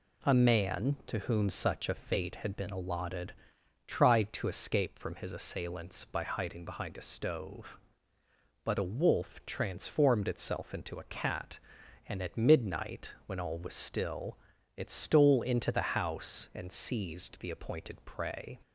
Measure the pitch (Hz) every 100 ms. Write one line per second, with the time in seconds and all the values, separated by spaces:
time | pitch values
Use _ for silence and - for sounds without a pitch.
0 | _ _ - 127 123 113 95 90 123 143
1 | - 104 - 110 101 - 101 85 - -
2 | - 107 87 - 107 95 95 95 90 85
3 | 87 90 87 - - _ _ _ - -
4 | 135 117 104 - 104 - - 104 92 -
5 | 90 90 92 92 - 95 87 87 85 -
6 | - 90 82 - 90 87 82 - 87 -
7 | - - 95 82 87 - - - _ _
8 | _ _ _ _ _ _ - 107 92 117
9 | 170 95 - - - - 107 92 - -
10 | 143 113 95 90 - 87 - 82 - 85
11 | - - 98 80 - - - - - -
12 | - 98 90 - 120 151 107 82 - -
13 | - - - 92 85 82 87 - - 113
14 | 87 78 95 - _ _ _ - 98 -
15 | - 151 143 131 113 120 - 101 - -
16 | 87 82 - - - - 90 - - 117
17 | 90 85 - - 87 82 - 82 - -
18 | - - 82 - - 131 _